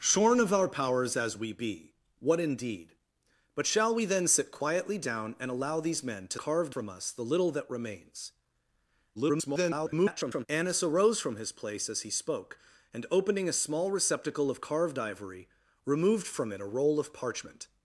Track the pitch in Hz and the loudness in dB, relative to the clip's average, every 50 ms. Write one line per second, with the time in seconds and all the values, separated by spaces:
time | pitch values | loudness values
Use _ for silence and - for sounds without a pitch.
0 | - - - 190 214 233 247 247 233 180 202 196 185 - - 151 139 127 127 127 | 2 2 4 6 6 8 8 6 6 6 6 4 4 2 2 0 2 4 4 2
1 | 127 117 - 127 117 113 104 101 113 113 101 - 117 113 95 80 80 - _ _ | 2 2 2 0 0 0 -2 -4 -6 -6 -4 -4 -4 -4 -4 -6 -10 -20 _ _
2 | _ _ _ _ 120 135 165 170 170 151 135 107 127 120 107 87 82 82 _ _ | _ _ _ _ 2 2 2 4 2 -2 -2 -2 -4 -6 -6 -6 -10 -18 _ _
3 | _ _ _ _ _ _ _ _ _ _ _ 147 - - - 214 220 226 226 233 | _ _ _ _ _ _ _ _ _ _ _ -2 -2 2 4 4 4 4 4 2
4 | 226 175 190 190 180 151 - - 139 - - - 139 151 165 185 180 - 208 196 | 2 2 2 2 4 4 4 4 2 -2 -4 -4 -2 0 0 0 0 -2 -4 -2
5 | 135 127 117 113 110 110 117 - 131 131 123 127 139 143 156 160 156 165 160 156 | -2 -2 -2 -2 -4 -6 -6 -6 -6 -4 -2 -2 -2 -2 -2 -2 -2 -2 -2 -2
6 | 131 127 110 98 92 90 - 120 - 147 156 170 170 147 127 135 110 101 92 92 | -4 -4 -6 -6 -8 -8 -8 -6 -2 0 0 0 0 -2 -4 -6 -8 -8 -10 -8
7 | - - - - 117 113 151 180 180 175 139 147 131 - 123 120 117 113 101 85 | -10 -10 -6 -6 -2 0 2 2 2 2 0 -2 -4 -4 -6 -6 -6 -6 -8 -10
8 | - - _ - - - _ _ _ _ _ _ _ _ _ _ _ _ _ _ | -14 -18 _ -14 -14 -14 _ _ _ _ _ _ _ _ _ _ _ _ _ _
9 | _ _ _ 110 127 160 143 160 151 135 139 160 180 175 160 151 156 160 151 160 | _ _ _ 0 2 2 2 2 0 -2 0 0 0 0 0 -2 -2 -2 2 2
10 | 190 185 - - 160 127 107 147 120 - 147 156 170 180 165 - 185 165 147 180 | 2 2 0 -2 -4 -4 -4 -6 -2 -2 0 0 0 0 0 0 0 2 4 4
11 | 202 226 226 - - 147 110 107 110 - - - - 107 104 101 - - 110 - | 4 4 4 2 -2 -4 -4 -4 -8 -10 -10 -8 -8 -6 -6 -6 -6 -6 -6 -6
12 | - 107 - - - - 147 104 90 _ - _ - - - _ _ _ - 117 | -6 -4 -6 -4 -4 -4 -4 -4 -6 _ -20 _ -20 -20 -20 _ _ _ -10 -10
13 | 120 - 170 190 190 208 202 196 190 170 139 - - - 151 160 180 196 196 185 | -4 2 2 2 2 2 0 0 0 0 0 -2 -2 -2 -2 -2 0 0 0 0
14 | - - 160 131 - 151 139 151 147 139 120 - - - 151 156 175 165 139 131 | 0 0 0 -2 -2 -6 -2 0 0 0 0 -4 -6 -4 0 0 0 0 -2 -4
15 | 113 107 98 92 104 95 92 92 92 _ _ _ _ _ _ _ _ 135 143 156 | -4 -4 -6 -8 -10 -12 -12 -14 -16 _ _ _ _ _ _ _ _ 0 2 4
16 | 170 202 226 214 170 - - - 131 110 101 95 101 101 107 127 143 151 151 147 | 4 4 4 4 0 -4 -4 -2 -2 -2 -4 -6 -6 -4 0 2 4 4 4 2
17 | 135 - - - - 120 107 - - - - - - _ _ _ | 0 -4 -8 -4 -4 -4 -4 -4 -10 -12 -16 -18 -20 _ _ _